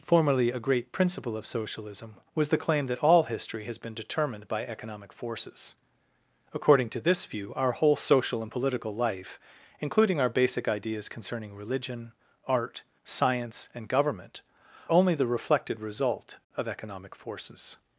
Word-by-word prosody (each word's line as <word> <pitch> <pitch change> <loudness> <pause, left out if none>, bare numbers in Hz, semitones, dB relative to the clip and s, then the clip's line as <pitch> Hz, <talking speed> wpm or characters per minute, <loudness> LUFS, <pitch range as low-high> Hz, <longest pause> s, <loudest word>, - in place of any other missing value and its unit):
Formerly 140 -8 +4
a 125 - -4
great 125 0 0
principle 180 - 0
of 110 - -9
socialism 110 -1 -6 0.2
was 155 -2 +2
the 160 - +4
claim 150 -4 +1
that 125 +2 -4
all 165 +2 +8
history 110 -7 -4
has 115 -1 -6
been 115 -1 -10
determined 110 -1 -3
by 110 - -3
economic 110 -3 -10
forces. 115 -2 -6 0.8
According 135 -6 +5
to - - -4
this 180 +2 +3
view, 100 -1 -8
our 130 -1 +2
whole 150 +4 +4
social 125 -5 +3
and 110 0 -8
political 125 -4 -2
life, 110 -6 -3 0.4
including 185 +3 +3
our 125 -2 +4
basic 125 -1 +2
ideas 105 0 -2
concerning 110 -1 -8
religion, 120 +2 -6 0.3
art, - - -1 0.2
science, 120 -2 +1
and 110 -3 -10
government, 140 -7 0 0.5
only 175 0 +6
the 140 - +2
reflected 120 0 0
result 105 -1 -2 0.2
of - - -3
economic 100 -3 -9
forces. - - -6
120 Hz, 150 wpm, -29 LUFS, 110-140 Hz, 0.8 s, all